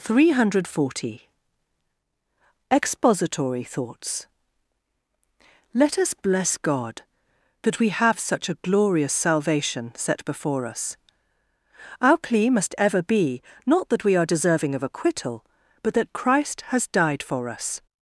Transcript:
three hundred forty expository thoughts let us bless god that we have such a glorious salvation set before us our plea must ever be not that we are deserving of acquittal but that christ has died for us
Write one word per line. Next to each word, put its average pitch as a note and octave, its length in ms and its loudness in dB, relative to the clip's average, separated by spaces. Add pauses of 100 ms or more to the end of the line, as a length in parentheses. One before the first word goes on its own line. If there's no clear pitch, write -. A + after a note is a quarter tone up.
three C#4+ 280 4
hundred G#3 360 2
forty B2+ 600 -4 (1400)
expository E3+ 920 2
thoughts - 640 -8 (1500)
let D4 240 2
us F4+ 160 0
bless F#3 420 0
god B2+ 460 -4 (580)
that - 180 0
we A3+ 100 2
have A3+ 280 2
such - 320 -6
a D#3+ 80 -4
glorious F#3 560 2
salvation D3 800 0
set - 320 -4
before C#3 400 -4
us - 320 -8 (1040)
our C#4 160 6
plea A3 320 2
must A3 300 0
ever G3+ 240 2
be E3+ 400 0 (240)
not D#4+ 220 2
that A3 140 0
we G3 120 4
are E3+ 100 4
deserving D#3+ 480 0
of C3 80 -4
acquittal C3+ 640 -4 (380)
but A3 120 -2
that A3+ 180 0
christ - 560 0
has B3 180 -2
died D#3 380 0
for B2 240 -6
us - 340 -10 (200)